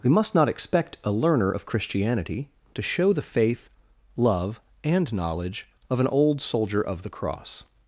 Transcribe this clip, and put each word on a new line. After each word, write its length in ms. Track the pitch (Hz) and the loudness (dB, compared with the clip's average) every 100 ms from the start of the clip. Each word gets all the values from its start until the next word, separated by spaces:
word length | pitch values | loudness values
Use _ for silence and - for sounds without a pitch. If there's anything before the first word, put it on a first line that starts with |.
We 60 | 123 | 4
must 240 | 185 220 | 2 4
not 160 | 170 139 | 2 2
expect 480 | - - - - - | 0 -2 -2 -2 -6
a 80 | 110 | -2
learner 400 | 104 160 143 95 | 0 2 4 2
of 160 | 87 | 0
Christianity 840 | - 113 - 98 104 120 - 90 143 _ _ | -4 -4 -2 -2 0 -2 -4 -8 -8 _ _
to 80 | - | -8
show 300 | - - 190 | -6 0 2
the 80 | 170 | 0
faith, 480 | - - 113 123 - _ _ _ _ - | 0 0 2 0 -10 _ _ _ _ 0
love, 440 | 120 90 92 113 _ _ | 2 2 -2 -8 _ _
and 280 | 151 180 147 | 0 0 0
knowledge 560 | 104 85 82 90 101 - _ _ | -2 -2 -4 -6 -8 -16 _ _
of 80 | 127 | 0
an 80 | 131 | 2
old 340 | 139 151 143 | 4 2 2
soldier 400 | - 117 104 101 | -2 -2 0 0
of 220 | - 90 | -2 -6
the 60 | 90 | -10
cross. 560 | - 82 - - - - _ | -8 -8 -8 -12 -18 -20 _